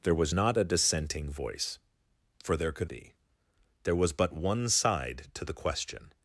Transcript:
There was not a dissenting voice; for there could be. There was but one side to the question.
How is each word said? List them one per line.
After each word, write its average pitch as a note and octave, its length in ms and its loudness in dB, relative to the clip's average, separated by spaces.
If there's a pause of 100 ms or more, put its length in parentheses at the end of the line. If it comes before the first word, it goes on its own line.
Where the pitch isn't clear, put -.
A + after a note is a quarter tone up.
There E2+ 120 6
was D#2+ 180 2
not G#2+ 260 2
a G2+ 80 4
dissenting D2+ 640 0
voice; C#2 500 -6 (640)
for E2+ 140 0
there D#2+ 160 -2
could - 180 -6
be. - 260 -14 (720)
There F2 100 4
was F2 180 4
but F2+ 200 2
one G2+ 360 -2
side C2+ 640 0
to - 120 -8
the - 80 -6
question. - 600 -6 (120)